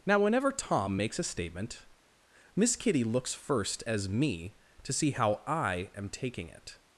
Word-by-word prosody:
Now 205 +1 +6
whenever 250 +7 +4
Tom 100 - 0
makes 105 - -1
a - - +1
statement 90 - -6 0.7
Miss 235 +5 +5
Kitty 205 - +2
looks 125 +3 0
first - - -1
as 105 -4 -1
me 105 - -1 0.3
to 135 - -4
see 140 +2 +3
how 110 -5 +1
I 100 - -1
am 100 -1 -8
taking 115 -10 -7
it. - - -16
120 Hz, 165 wpm, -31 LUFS, -, 0.7 s, Now